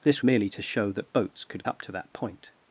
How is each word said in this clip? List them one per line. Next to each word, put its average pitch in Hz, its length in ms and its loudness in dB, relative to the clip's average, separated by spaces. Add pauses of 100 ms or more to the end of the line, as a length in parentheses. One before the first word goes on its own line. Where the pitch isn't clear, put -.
This 143 200 4
merely 120 280 4
to - 100 -10
show 104 320 -2
that - 200 -8
boats 107 320 -2
could - 200 -14
up - 160 -4
to - 100 -12
that 92 200 -10
point. - 400 -10 (180)